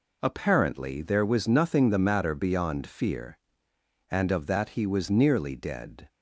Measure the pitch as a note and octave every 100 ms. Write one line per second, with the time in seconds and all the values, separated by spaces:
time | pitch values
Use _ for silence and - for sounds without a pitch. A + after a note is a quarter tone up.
0 | _ _ - - G3+ F3 D#2+ C2 C2+ C#2
1 | D#2 G2+ G#2 A#2 G2+ B2+ E3 D3+ B2+ G2+
2 | F#2+ G#2 E2 D2 F#2 F2+ F2 D2 - -
3 | A2 B1+ A#1+ - _ _ _ _ _ _
4 | _ F#2 F#2 F#2 D2 F#2+ G#2+ - G#2 G2
5 | F2 G2+ C#3+ B2 C#2+ C2 D#2+ B1+ A1+ -
6 | - _